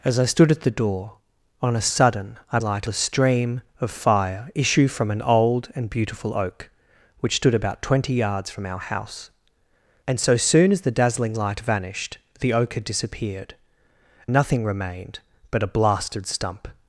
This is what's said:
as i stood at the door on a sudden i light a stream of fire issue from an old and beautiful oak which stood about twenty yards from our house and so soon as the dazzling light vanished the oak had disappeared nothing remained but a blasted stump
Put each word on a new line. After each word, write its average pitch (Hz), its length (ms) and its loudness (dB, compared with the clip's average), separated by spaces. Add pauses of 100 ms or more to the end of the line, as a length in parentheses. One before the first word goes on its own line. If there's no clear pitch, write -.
as 123 140 2
i 127 80 4
stood 156 240 6
at 156 120 2
the 135 100 0
door 104 460 -4 (440)
on 120 140 0
a 113 60 0
sudden 113 560 2 (140)
i 117 100 0
light 101 280 -2
a 101 80 -6
stream 123 640 0 (180)
of 117 120 -4
fire 101 640 0
issue 139 320 4
from 110 240 -2
an 104 100 -2
old 117 540 2
and 117 160 -6
beautiful 110 440 -4
oak - 360 -6 (500)
which - 160 -2
stood 127 160 4
about 104 300 -2
twenty 135 320 0
yards 101 340 -2
from 101 160 -10
our 92 140 -8
house - 500 -8 (760)
and 127 120 -2
so 123 160 2
soon 170 380 6
as 190 80 0
the 135 100 -2
dazzling 120 440 0
light 101 260 -4
vanished 95 560 -4 (240)
the 123 140 0
oak 117 180 0
had 110 120 -6
disappeared 104 680 -8 (800)
nothing 135 320 2
remained 95 560 -6 (320)
but 110 100 0
a 101 60 0
blasted 104 580 0
stump - 440 -8 (200)